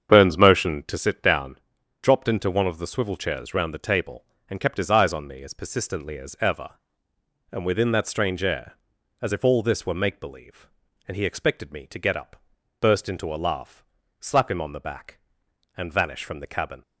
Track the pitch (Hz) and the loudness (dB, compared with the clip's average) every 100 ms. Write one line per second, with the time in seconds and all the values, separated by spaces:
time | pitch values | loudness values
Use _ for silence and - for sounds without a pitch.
0 | - 104 95 85 98 92 90 73 - 92 | 8 8 8 8 8 8 2 -6 -8 -4
1 | 107 - 95 78 67 - _ _ _ _ | -4 0 2 2 -2 -16 _ _ _ _
2 | - 135 - 110 98 92 92 82 85 - | 2 4 2 0 0 0 0 -2 -8 -6
3 | 107 90 90 69 62 95 82 76 - 95 | -6 -4 -4 -6 -4 -4 -4 -6 -2 -2
4 | 80 60 _ _ _ 98 - - 95 107 | -2 -14 _ _ _ -4 -4 -2 2 4
5 | 95 80 71 65 69 - 92 123 - 90 | 4 0 -10 -14 -16 -12 -8 -6 -6 -8
6 | 73 73 67 - 104 78 67 _ _ _ | -8 -12 -12 -2 -2 -2 -10 _ _ _
7 | _ _ _ _ _ 117 90 92 120 113 | _ _ _ _ _ -6 -2 0 2 0
8 | - - 101 90 92 71 57 _ _ _ | -2 -2 -2 0 -2 -4 -8 _ _ _
9 | _ _ 110 101 127 123 110 101 - 87 | _ _ -6 0 2 2 2 -2 -2 -2
10 | 101 - 73 65 62 _ _ _ _ _ | -2 -4 -14 -14 -20 _ _ _ _ _
11 | - 95 95 - 160 - 73 73 67 - | -12 -6 -6 -2 -2 -2 -14 -14 -14 -4
12 | 98 82 69 - _ _ _ _ 110 101 | -4 -4 -8 -20 _ _ _ _ 2 2
13 | - 92 85 78 85 69 - - _ _ | 0 -8 -6 -4 -2 -4 -10 -20 _ _
14 | _ _ - 139 - 90 78 73 80 67 | _ _ 0 0 0 -4 -6 -8 -10 -12
15 | - _ _ _ _ _ _ - 87 87 | -16 _ _ _ _ _ _ -10 -4 -2
16 | 82 65 - 76 71 - 76 65 _ _ | -2 -6 -12 -12 -8 -8 -8 -10 _ _